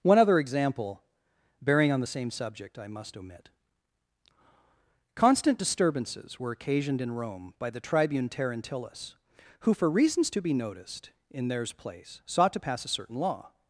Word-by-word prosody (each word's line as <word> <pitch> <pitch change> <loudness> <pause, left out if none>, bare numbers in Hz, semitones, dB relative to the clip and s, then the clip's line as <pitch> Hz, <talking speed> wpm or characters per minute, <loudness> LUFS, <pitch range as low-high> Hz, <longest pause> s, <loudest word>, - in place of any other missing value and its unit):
One 195 +3 +8
other 205 -7 +8
example 135 - -2 0.6
bearing 145 +1 +5
on 135 -2 +1
the 120 - -4
same 120 0 -5
subject 110 -3 -9
I 105 - -12
must 105 0 -12
omit. 90 -2 -18 1.7
Constant 265 +3 +5
disturbances 165 - -1
were 125 -1 -5
occasioned 140 +2 -2
in 120 -2 -4
Rome 100 -7 -9
by 120 -1 -5
the 120 +1 -11
tribune 145 -6 +1
Terentillus, 125 0 -7 0.5
who, 225 - +4
for 175 -5 +1
reasons 310 - +4
to 205 - -3
be 165 -4 -1
noticed 105 -8 -6 0.2
in 125 -3 -5
theirs 120 -2 -3
place, - - -14
sought - - +4
to - - -4
pass - - -5
a - - -8
certain - - -4
law. - - -4
130 Hz, 160 wpm, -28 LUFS, 115-160 Hz, 1.7 s, One